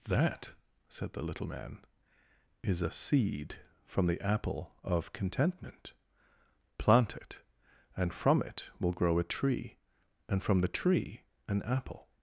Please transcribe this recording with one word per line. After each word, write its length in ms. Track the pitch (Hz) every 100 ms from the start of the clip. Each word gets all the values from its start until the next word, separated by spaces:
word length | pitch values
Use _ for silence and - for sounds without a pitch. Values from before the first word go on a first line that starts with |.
| -
"That," 460 | 98 160 - - - _ _ _
said 240 | - -
the 80 | -
little 240 | 82 80
man, 400 | - 69 53 - _ _ _ _ _ _ _ _
"is 180 | 104 87
a 100 | 85
seed 680 | - - 143 104 73 76 - - _
from 220 | _ - 90
the 140 | 85
apple 540 | 98 107 101 76 85 _
of 300 | - 87 -
contentment. 800 | - 92 - 160 - 87 - - _ _ _ _ _ _ _ _ -
Plant 380 | - 117 117
it, 260 | - - - _ _ _ _ _ -
and 160 | 90
from 280 | - 139 156
it 280 | - - - -
will 140 | 87
grow 260 | 90 87 85
a 40 |
tree, 540 | 87 - 139 120 - - _ _ _ _ -
and 160 | 95
from 160 | - 95
the 80 | 90
tree 560 | - 175 165 - 110 _ _ -
an 160 | 101
apple. 460 | - 127 - - - _